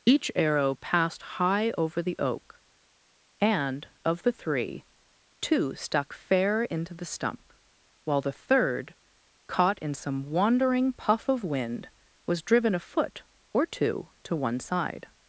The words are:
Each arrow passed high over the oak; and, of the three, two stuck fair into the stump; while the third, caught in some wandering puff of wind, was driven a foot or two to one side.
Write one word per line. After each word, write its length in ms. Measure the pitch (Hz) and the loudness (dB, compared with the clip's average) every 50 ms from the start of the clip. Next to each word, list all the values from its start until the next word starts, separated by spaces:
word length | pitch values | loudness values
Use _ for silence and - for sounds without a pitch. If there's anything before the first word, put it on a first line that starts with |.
| _ | _
Each 260 | 233 269 285 - - - | 4 4 4 2 -2 0
arrow 400 | 165 160 156 151 147 139 135 135 | 2 2 4 4 4 2 2 0
passed 460 | - - - - 170 165 165 - - - - - | -2 -4 0 2 2 2 0 -2 -8 -16 -14 -2
high 340 | - 180 180 196 208 220 226 - | 0 2 2 2 2 0 -2 0
over 240 | - 160 160 - 175 | -2 -2 -2 -2 -4
the 140 | 170 180 170 | -4 -4 -4
oak; 440 | - 143 131 113 135 _ _ - _ _ _ _ _ _ _ _ _ _ _ _ _ _ _ _ _ | -2 -2 -2 -2 -4 _ _ -20 _ _ _ _ _ _ _ _ _ _ _ _ _ _ _ _ _
and, 480 | 202 220 214 160 139 135 131 139 - - _ _ _ | 0 2 2 2 0 -2 -4 -6 -8 -14 _ _ _
of 160 | 165 170 170 | -2 -2 0
the 100 | - 247 | -2 -2
three, 540 | 240 - - 165 147 127 110 - - - - _ _ _ _ _ _ _ _ _ _ _ | -2 -2 -4 -2 -2 -2 -2 -4 -6 -12 -14 _ _ _ _ _ _ _ _ _ _ _
two 340 | - - 320 262 151 135 143 | -2 0 0 2 2 -2 -4
stuck 380 | - - - - 147 143 _ - | -8 -8 -4 -4 -4 -4 _ -14
fair 500 | - - - 190 185 190 202 214 220 233 | -20 -2 0 2 2 2 0 0 -2 -2
into 300 | - 165 160 165 - 170 | -2 -4 -6 -6 -6 -8
the 100 | 165 180 | -12 -10
stump; 480 | - - - - 117 - - _ _ - _ _ _ _ _ _ _ _ _ _ | -12 -8 -6 -6 -6 -6 -8 _ _ -20 _ _ _ _ _ _ _ _ _ _
while 160 | 156 147 143 | 0 0 0
the 100 | 131 139 | 0 -2
third, 600 | 139 - - - 262 262 190 139 123 123 131 - - _ _ _ _ _ _ _ _ _ _ | -6 -6 0 2 2 4 4 2 0 -4 -6 -10 -16 _ _ _ _ _ _ _ _ _ _
caught 300 | - - - 180 185 208 - | -6 2 2 4 2 2 0
in 140 | - 151 143 | -4 -6 -6
some 360 | - - 143 135 135 139 143 | -4 -4 -4 -4 -4 -4 -2
wandering 640 | 151 175 196 220 247 254 262 262 254 254 254 262 247 | 0 2 4 4 4 4 2 2 2 2 0 0 -2
puff 340 | - - - 214 220 - | -2 0 0 0 0 2
of 160 | - 269 247 214 | -2 -2 0 0
wind, 460 | 165 147 135 120 117 120 - - - _ _ _ _ _ _ _ | -2 -2 -2 -2 -2 -4 -6 -8 -14 _ _ _ _ _ _ _
was 160 | - 175 165 | -4 -4 -4
driven 320 | - - 220 240 226 226 190 | 2 2 2 4 4 2 0
a 60 | 175 | -2
foot 440 | - - - 330 240 - _ - - _ _ _ _ _ | -4 -4 -2 -2 -2 -2 _ -18 -20 _ _ _ _ _
or 140 | - 233 330 | 0 0 0
two 420 | - - - 151 120 - - - - _ _ _ | 0 0 0 0 0 0 -2 -8 -12 _ _ _
to 120 | - 170 | -4 -2
one 240 | 151 139 117 120 127 | -2 0 -2 -2 -4
side. 480 | - - 185 180 156 - - - - - _ _ _ | -4 -2 -2 -2 -2 -2 -6 -10 -14 -18 _ _ _